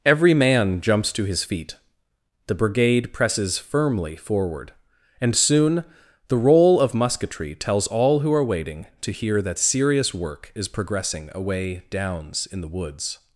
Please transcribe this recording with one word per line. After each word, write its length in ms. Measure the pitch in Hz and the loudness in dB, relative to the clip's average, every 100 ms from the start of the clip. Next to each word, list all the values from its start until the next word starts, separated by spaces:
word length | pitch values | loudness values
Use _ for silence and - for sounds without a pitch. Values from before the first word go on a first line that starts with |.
Every 300 | 143 151 170 | 4 6 6
man 480 | 156 131 127 98 90 | 6 4 4 2 0
jumps 320 | 113 104 107 | 2 2 0
to 120 | - | -4
his 180 | 101 87 | -2 -4
feet, 340 | - 90 80 - _ _ _ _ _ _ - | -4 -6 -8 -18 _ _ _ _ _ _ -8
the 80 | |
brigade 580 | 92 110 101 120 120 117 | -2 0 2 2 2 -2
presses 460 | - 117 - 95 - | -2 -2 0 -4 -6
firmly 560 | - 143 151 110 78 | -4 -2 0 -2 -4
forward, 560 | 80 - 104 92 76 58 _ _ _ _ _ | -10 -4 -2 -2 -6 -14 _ _ _ _ _
and 160 | 123 | -2
soon 500 | 117 - 147 151 170 160 _ _ _ _ | 0 2 4 4 0 -6 _ _ _ _
the 80 | 123 | 2
roll 420 | 123 160 175 175 | 6 8 8 6
of 140 | 135 | 2
musketry 640 | 117 120 - 101 - 78 | 0 -2 -2 -6 -8 -12
tells 320 | 73 - 101 - | -8 -2 -2 -2
all 320 | 113 131 147 | 0 2 2
who 120 | 151 | 2
are 140 | 151 | 0
waiting 400 | 127 87 80 76 - _ | 0 -2 -4 -10 -16 _
to 100 | - | -8
hear 300 | - 110 104 | -4 0 0
that 160 | 95 85 | -2 -2
serious 560 | - 127 139 139 131 | 0 2 2 2 -2
work 400 | 92 85 71 - | -4 -8 -8 -14
is 140 | 110 95 | -10 -8
progressing 640 | - 95 101 - 80 76 | -6 -4 -4 -4 -8 -10
away 520 | 95 95 95 92 90 _ | -8 -4 -4 -4 -8 _
downs 560 | 95 95 87 78 - | -6 -4 -6 -8 -10
in 160 | - 95 | -8 -8
the 80 | 80 | -8
woods. 520 | 90 80 73 - - _ | -8 -8 -8 -12 -12 _